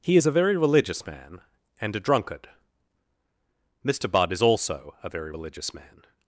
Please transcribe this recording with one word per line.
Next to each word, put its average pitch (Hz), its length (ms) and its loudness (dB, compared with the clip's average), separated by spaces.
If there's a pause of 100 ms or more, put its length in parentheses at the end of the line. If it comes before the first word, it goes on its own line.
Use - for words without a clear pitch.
He 180 140 4
is 160 100 6
a 151 60 4
very 180 260 2
religious 147 480 2
man 73 360 -16 (400)
and 107 120 -4
a 107 60 -6
drunkard! 104 480 0 (1400)
Mister 135 240 -4
Budd 90 240 2
is 92 100 -4
also 90 600 0
a 92 60 -10
very 78 240 -10
religious 78 440 -12
man. - 320 -20 (240)